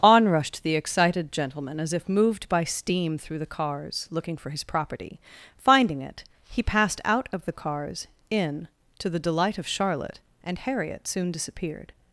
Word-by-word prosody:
On 225 +1 +11
rushed 160 -7 +1
the 160 -1 +2
excited 175 0 +2
gentleman 145 0 -4
as 160 +2 -2
if 175 +2 -3
moved 210 +1 +3
by 175 -2 +3
steam 170 0 -1
through 155 +2 -8
the 155 - -4
cars, 150 -2 -4
looking 165 0 -4
for 135 - -11
his 145 +1 -5
property; 155 -2 -5 0.4
finding 255 - +6
it, - - -12 0.2
he 240 - -2
passed 215 -6 +3
out 225 +5 +2
of 190 -4 -5
the 170 - -4
cars, 145 +1 -6 0.2
in 165 -7 -1 0.3
to 195 - -2
the 170 -1 -2
delight 175 +5 +1
of 180 - -6
Charlotte 190 -5 -1 0.2
and 180 +1 -5
Harriet 255 -4 -4
soon 180 -2 -1
disappeared. 165 0 -6
170 Hz, 175 wpm, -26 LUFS, 155-195 Hz, 0.4 s, On